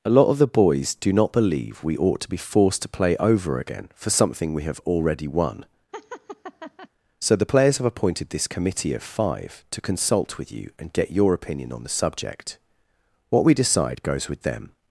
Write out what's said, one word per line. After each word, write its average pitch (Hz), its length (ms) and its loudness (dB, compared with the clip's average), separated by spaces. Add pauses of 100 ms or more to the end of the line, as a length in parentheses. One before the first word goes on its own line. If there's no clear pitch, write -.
A 113 140 6
lot 139 140 6
of 139 80 0
the 147 80 6
boys 78 480 2
do 98 180 0
not 104 180 4
believe 73 520 -2
we 78 120 -2
ought 87 260 0
to - 80 -10
be - 200 -8
forced 98 320 4
to - 80 -10
play 87 300 0
over 90 400 2
again - 340 -10
for - 160 -8
something 82 440 0
we 76 100 -4
have 76 220 -6
already 80 420 0
won, 71 380 -2 (1500)
so - 160 2
the 101 100 0
players 135 340 4
have 127 80 -2
appointed 90 440 -2
this - 160 -4
committee 87 480 -2
of 57 80 -8
five 69 680 -6
to - 80 -10
consult - 580 -2
with - 140 -10
you 53 260 -12
and 80 140 -12
get - 180 0
your 95 240 4
opinion 67 380 -6
on 60 100 -12
the - 160 -6
subject. - 600 -6 (720)
What 120 140 4
we 160 100 6
decide 85 500 0
goes 69 240 -4
with 71 160 -8
them." 57 300 -6 (160)